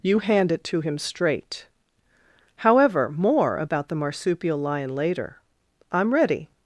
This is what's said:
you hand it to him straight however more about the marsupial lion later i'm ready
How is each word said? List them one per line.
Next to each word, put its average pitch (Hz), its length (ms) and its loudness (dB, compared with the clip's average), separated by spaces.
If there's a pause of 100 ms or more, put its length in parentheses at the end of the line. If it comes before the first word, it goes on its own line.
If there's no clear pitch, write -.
you 196 180 2
hand 196 320 2
it 165 140 -2
to 170 160 -2
him 147 160 -4
straight - 680 -4 (880)
however 226 520 4
more 170 480 0
about 151 320 -4
the 170 60 -4
marsupial 156 640 -2
lion 143 360 -4
later 143 420 -4 (540)
i'm 202 220 0
ready 208 380 0 (140)